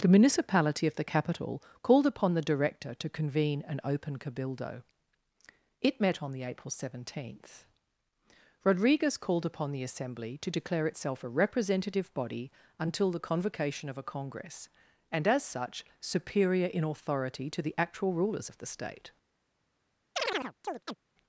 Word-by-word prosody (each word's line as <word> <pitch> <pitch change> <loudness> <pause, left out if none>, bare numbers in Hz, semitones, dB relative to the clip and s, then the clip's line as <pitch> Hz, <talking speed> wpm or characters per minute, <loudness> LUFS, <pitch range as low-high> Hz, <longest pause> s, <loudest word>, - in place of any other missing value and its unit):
The 195 0 +10
municipality 190 - +6
of 155 - -1
the 150 - -1
capital 160 +3 -1 0.2
called 270 +4 +8
upon 195 -10 +2
the 165 - +2
Director 145 -5 0
to 160 - -5
convene 150 -1 0
an 145 -4 -4
open 140 +1 -3
Cabildo. 130 -2 -6 1.0
It 265 +2 +3
met 185 -7 +2
on 140 - -5
the 130 -1 -7
April 125 +2 -9
seventeenth. 130 -3 -9 1.0
Rodriguez 250 - +5
called 170 -3 0
upon 150 -3 -4
the 135 -2 -5
Assembly 125 -1 -6
to 185 - -5
declare 165 -2 -1
itself 135 -4 -4
a - - -5
representative 195 - +1
body 125 0 -5 0.3
until 175 +4 +1
the 170 - -3
convocation 165 -5 -2
of 135 - -8
a 135 - -8
Congress, 135 -1 -9 0.4
and 160 +3 0
as 265 +6 +6
such - - -5 0.2
superior 185 -3 +2
in 170 -3 -1
authority 140 -3 -3
to 170 +2 -4
the 155 - -4
actual 185 +3 +1
rulers 190 +5 -1
of - - -20
the - - -13
State. - - -8
155 Hz, 140 wpm, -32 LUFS, 140-190 Hz, 1.0 s, The